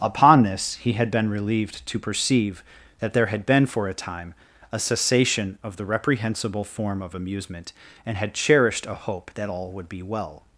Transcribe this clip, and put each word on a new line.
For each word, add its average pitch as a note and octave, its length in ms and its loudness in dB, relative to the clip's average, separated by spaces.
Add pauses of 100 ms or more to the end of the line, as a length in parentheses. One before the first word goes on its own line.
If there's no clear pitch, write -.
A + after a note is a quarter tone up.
Upon C#3 400 8
this F#2+ 380 0
he A#2+ 140 -2
had A2 180 0
been A2 180 0
relieved G#2 560 -2
to - 140 -6
perceive G#2 640 0 (380)
that A2 120 -4
there A#2 140 4
had G#2 180 -4
been C#3 200 6
for A2 220 -2
a F#2+ 60 -4
time F2 400 -10 (380)
a A2+ 80 -4
cessation A#2 840 0
of G2+ 120 -10
the G#2 100 -8
reprehensible G#2+ 760 -2
form G2 380 -6
of F#2 140 -10
amusement, F#2 580 -8 (320)
and A2+ 120 -6
had G2+ 180 -6
cherished B2+ 500 4
a G#2+ 80 -8
hope F#2 420 -8
that G#2 140 -6
all F#2 220 -8
would F#2 180 -12
be F#2 140 -10
well. F#2 400 -8 (160)